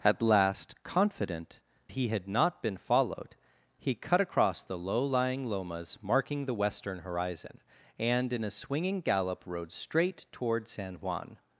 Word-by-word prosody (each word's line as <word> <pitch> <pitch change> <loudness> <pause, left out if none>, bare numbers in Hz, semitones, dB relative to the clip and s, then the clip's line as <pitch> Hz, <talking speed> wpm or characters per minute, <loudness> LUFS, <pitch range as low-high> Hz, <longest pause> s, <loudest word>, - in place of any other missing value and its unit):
At 105 +2 +5
last, 100 -4 +4
confident 175 - 0 0.3
he 130 -2 0
had 105 -4 -2
not 155 - +2
been 105 -5 -1
followed, - - +1 0.4
he - - 0
cut - - +2
across - - +3
the 95 - -6
low 100 +9 0
lying 130 0 +1
lomas 90 -6 -3
marking 135 +7 +1
the 125 -3 -1
western 105 -2 -1
horizon 90 -1 -4 0.4
and 125 +2 +2
in 115 -2 -1
a 105 - -2
swinging 165 - -1
gallop 95 - +1
rode 85 -2 -6
straight 170 - 0
toward 115 -2 -1
San 95 -5 -6
Juan. - - -5
110 Hz, 150 wpm, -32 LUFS, 95-130 Hz, 0.4 s, At